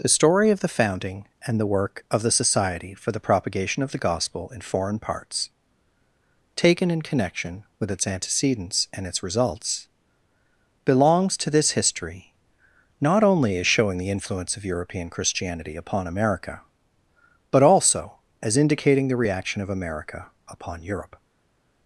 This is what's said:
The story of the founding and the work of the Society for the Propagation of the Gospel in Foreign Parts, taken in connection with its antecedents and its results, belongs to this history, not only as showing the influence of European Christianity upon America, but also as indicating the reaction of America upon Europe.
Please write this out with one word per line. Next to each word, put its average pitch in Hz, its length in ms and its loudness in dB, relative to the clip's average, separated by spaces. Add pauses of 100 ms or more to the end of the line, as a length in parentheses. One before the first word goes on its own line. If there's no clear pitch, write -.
The - 80 0
story 190 400 6
of 202 120 0
the - 140 -4
founding 98 520 -2 (180)
and 113 140 0
the 104 120 2
work 98 380 -2
of 110 140 0
the 117 80 2
Society 95 640 0
for - 160 -6
the 104 80 -6
Propagation 98 640 0
of 127 80 -6
the - 80 -8
Gospel 87 500 -4
in - 120 -14
Foreign 98 360 -4
Parts, - 540 -6 (1040)
taken 175 340 4
in 160 140 -2
connection 95 640 -4 (140)
with 101 120 -4
its 98 160 -2
antecedents 101 840 -2
and 95 140 -8
its 87 160 -6
results, 98 680 -2 (960)
belongs 160 520 4
to - 140 -4
this 151 260 2
history, 90 560 -4 (680)
not 180 240 4
only 147 340 4
as 90 100 -2
showing 98 320 2
the 92 100 -4
influence 98 480 -4
of 101 80 -14
European 87 460 -6
Christianity 82 640 -4
upon 90 320 -6
America, 92 540 -2 (920)
but 135 100 6
also 143 560 4 (240)
as 110 160 0
indicating 143 500 4
the 120 160 0
reaction 101 400 -2
of 98 80 -6
America 82 580 -6 (200)
upon - 340 -12
Europe. 87 380 -10 (680)